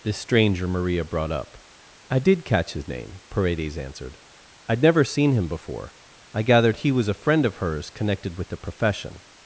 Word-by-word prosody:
This 105 -2 -3
stranger 105 -7 +2
Maria 90 -1 -1
brought 80 0 -4
up?" 80 - -8 0.4
"I 130 - +2
did 175 +5 +3
catch - - 0
his - - -9
name," 60 +9 -11
Paredes 85 -6 -2
answered. 65 -2 -11 0.5
"I'd 115 +1 0
never 160 -1 +7
seen 145 +1 +2
him 110 -10 +1
before. - - -10 0.4
I 110 - -1
gathered 115 -1 +5
he 145 - +1
was 125 -4 +1
a 105 - +1
friend 150 +6 +2
of 105 -5 -2
hers 80 -5 -5
connected 100 -4 -4
with 90 - -8
the - - -8
profession. - - -4
100 Hz, 185 wpm, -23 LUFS, 85-125 Hz, 0.5 s, never